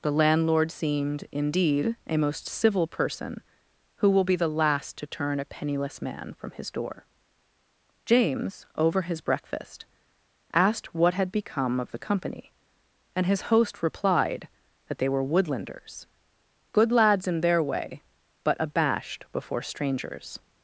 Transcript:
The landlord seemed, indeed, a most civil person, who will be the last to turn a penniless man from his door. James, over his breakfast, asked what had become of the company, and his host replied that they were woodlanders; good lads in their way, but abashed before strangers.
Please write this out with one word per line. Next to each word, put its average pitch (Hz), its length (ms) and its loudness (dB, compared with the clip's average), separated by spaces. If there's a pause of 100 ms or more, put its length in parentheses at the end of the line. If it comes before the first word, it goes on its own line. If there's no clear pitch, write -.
The 151 100 0
landlord 160 600 4
seemed, 147 600 -2
indeed, 147 640 0 (120)
a 160 100 0
most 147 300 0
civil 196 400 2
person, - 540 -6 (540)
who 202 140 4
will 196 140 4
be 180 140 2
the 165 100 0
last 151 500 0
to 151 100 -10
turn 143 340 -2
a 139 40 -4
penniless 143 560 -6
man - 360 -8
from - 140 -10
his - 200 -10
door. - 340 -8 (1000)
James, 196 600 2 (100)
over 165 260 2
his 170 200 -4
breakfast, - 640 -4 (680)
asked 196 400 0
what 170 220 4
had 185 180 -2
become 131 480 -2
of 127 120 -4
the - 80 -8
company, - 520 -4 (640)
and 185 100 0
his 190 180 0
host - 380 2
replied 156 680 0 (380)
that - 120 -6
they 139 80 0
were 135 160 0
woodlanders; 143 840 -2 (680)
good 220 180 4
lads 214 340 4
in 170 140 0
their 170 240 2
way, 139 400 -4 (400)
but - 160 2
abashed 151 720 -2
before - 300 -4
strangers. - 760 -6 (240)